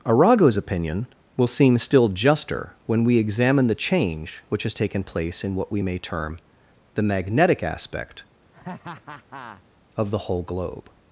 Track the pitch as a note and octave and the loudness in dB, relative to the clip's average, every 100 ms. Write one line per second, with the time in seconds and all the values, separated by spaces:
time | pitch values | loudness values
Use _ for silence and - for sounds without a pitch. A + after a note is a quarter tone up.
0 | C3 A#2 F#3 A#3+ D#3 G2 - F2+ E2 F2 | 4 6 6 6 6 4 -2 -4 -2 -4
1 | B2 _ _ - B2 - C3+ A#2+ - C#3 | -6 _ _ -2 -2 4 4 4 4 4
2 | A#2 F#2 B2 D3+ - B1 - _ - A2+ | 4 2 2 0 -2 -8 -8 _ -2 0
3 | A#2 A#2+ G#2+ G2+ B2 C#3 B2 G#2 - F#3 | 4 2 2 2 2 4 2 0 0 0
4 | G2+ D#2 D#2 - _ G#2 A2+ - G#2+ G2+ | 0 -4 -10 -14 _ -4 -4 -2 -2 -2
5 | F#2 - E2 - G2+ F#2+ - G#2 F#2+ F2+ | -4 -4 -4 -4 -4 -4 -4 -4 -4 -6
6 | - E2+ D#2 D#2+ _ _ _ _ _ - | -6 -6 -6 -10 _ _ _ _ _ -2
7 | G#2+ G2 F#2 A#2+ F3+ C#3+ E2+ D#2 - - | 0 -2 -2 2 2 2 -2 -6 -10 -10
8 | A#1 - - _ _ _ F3 F3 F3+ D3+ | -12 -18 -20 _ _ _ -14 -14 -16 -18
9 | - C#3+ _ C#3 A#2+ G2 _ _ _ - | -18 -20 _ -18 -16 -20 _ _ _ -6
10 | G#2 G2+ - F2+ E2+ F2+ F2 - - _ | -4 -4 -4 -6 -6 -8 -8 -10 -18 _
11 | _ | _